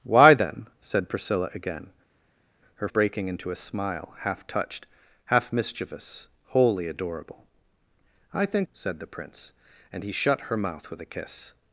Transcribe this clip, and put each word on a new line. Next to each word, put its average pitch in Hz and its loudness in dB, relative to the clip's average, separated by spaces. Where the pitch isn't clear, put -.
"Why, 131 10
then" 110 0
said 95 -2
Priscilla 95 -2
again, 87 -8
her 104 -4
breaking 104 2
into 90 -6
a 87 -4
smile, 98 -6
half - -4
touched, - -6
half - 2
mischievous, - -6
wholly 110 2
adorable. 80 -8
"I 196 0
think," 196 -2
said 82 -6
the 80 -8
Prince; - -14
and 95 -8
he 101 -6
shut - 0
her 113 -4
mouth 90 -4
with 80 -12
a 85 -10
kiss. - -10